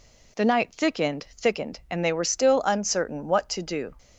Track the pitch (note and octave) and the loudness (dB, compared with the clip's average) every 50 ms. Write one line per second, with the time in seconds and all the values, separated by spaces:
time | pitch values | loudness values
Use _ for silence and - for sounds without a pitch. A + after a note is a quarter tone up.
0 | - - - _ - - _ - G#3 A#3 A#3+ A#3+ - - - - D4+ D#4+ - - | -20 -20 -20 _ -20 -12 _ 2 2 4 4 2 0 -2 -2 0 0 0 0 0
1 | D#3+ D3 C#3+ D3 - - - - - A#3 A3 - - - - - - - F3 F3 | -2 -2 -2 -6 -12 -16 -18 0 0 0 0 0 -8 -10 -10 -16 -10 -8 -4 0
2 | F3 E3 E3 E3 E3+ - - - B3+ C4 C4+ C4 - G3+ G3+ G#3 G3+ - - F#3 | 0 0 0 0 -2 -2 0 2 4 4 4 4 2 0 0 0 -2 -2 -2 -2
3 | D#3+ - D3 D3 D3 D#3 F3+ G3+ - - - F#3+ F3 - F3 D3+ B2+ E2+ - - | -2 -4 -6 -10 -2 0 0 0 0 -2 -8 -8 -6 -6 -6 -6 -6 -8 -12 -18
4 | - - - | -20 -20 -20